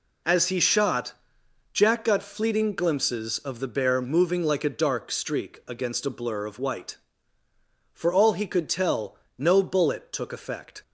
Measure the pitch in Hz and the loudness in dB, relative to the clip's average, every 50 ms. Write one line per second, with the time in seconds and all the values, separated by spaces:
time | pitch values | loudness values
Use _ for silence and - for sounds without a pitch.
0 | _ _ _ _ _ 160 180 165 - - 185 180 - - - 214 214 190 139 123 | _ _ _ _ _ 2 2 2 2 0 0 0 0 2 2 2 2 2 0 -2
1 | 120 - - _ _ _ _ _ _ _ _ _ _ _ _ - 202 214 233 226 | -4 -6 -18 _ _ _ _ _ _ _ _ _ _ _ _ 4 4 4 4 2
2 | - 226 208 185 - - - - 220 226 208 220 214 214 190 - 180 170 151 135 | 2 2 2 2 0 -6 -6 -2 0 0 2 2 0 0 -2 0 0 0 2 0
3 | - - 123 113 110 110 - - - 143 127 113 131 123 104 143 131 127 127 127 | -2 -2 -4 -4 -6 -6 -8 -6 -6 -8 -6 -6 -8 -4 -2 0 2 2 2 0
4 | 127 123 151 170 185 156 175 175 170 151 147 139 - 147 131 - 160 143 131 117 | 0 0 2 2 2 2 0 -2 0 0 0 0 0 -2 0 0 0 0 0 -2
5 | - - - - - - 151 135 101 - - - _ - 123 113 127 120 120 - | -4 -6 -8 -6 -4 -2 -2 -2 -2 -4 -14 -20 _ -12 -6 -4 -4 -4 -4 -4
6 | - 139 117 - 120 120 110 104 104 107 101 - 131 135 120 95 87 - - _ | -6 -6 -6 -4 -4 -4 -2 -2 -4 -6 -6 -4 -4 -4 -4 -4 -8 -14 -18 _
7 | _ _ _ _ _ _ _ _ _ _ _ _ _ _ _ _ _ _ _ - | _ _ _ _ _ _ _ _ _ _ _ _ _ _ _ _ _ _ _ -2
8 | - 170 170 190 214 226 180 175 208 - - 180 156 - - 180 185 175 147 117 | -2 2 4 6 4 4 4 0 -4 0 0 -2 0 0 -4 -2 0 0 0 -2
9 | 107 98 - _ _ _ _ - 135 165 185 196 185 143 - 190 175 143 117 - | -4 -8 -10 _ _ _ _ -2 2 4 4 4 2 2 2 2 2 2 0 -2
10 | - _ - - 123 - 123 - - - 120 92 76 - _ - _ _ | -8 _ -8 -8 -6 -8 -8 -10 -8 -8 -8 -8 -10 -18 _ -20 _ _